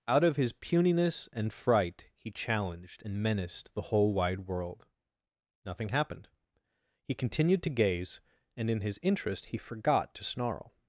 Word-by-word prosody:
Out - - +6
of 170 -3 +6
his 130 -5 +2
puniness 170 +2 +2
and 110 -1 -3
fright 105 -8 +2
he 110 - -11
challenged 95 -5 -3
and 100 0 -4
menaced 100 -5 -2
the - - -3
whole 105 0 +3
wide 95 0 0
world. 90 -2 -6 0.8
Nothing 105 +4 -6
happened. 150 +6 -1 0.7
He - - -3
continued 160 +8 +2
to - - 0
gaze, 95 - +1 0.3
and 115 -1 -2
in 110 -2 +1
his 105 0 -4
interest 185 - 0
he 115 - -5
forgot 110 0 +1
to - - -10
snarl. 120 -3 -3
110 Hz, 155 wpm, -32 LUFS, 95-135 Hz, 0.8 s, Out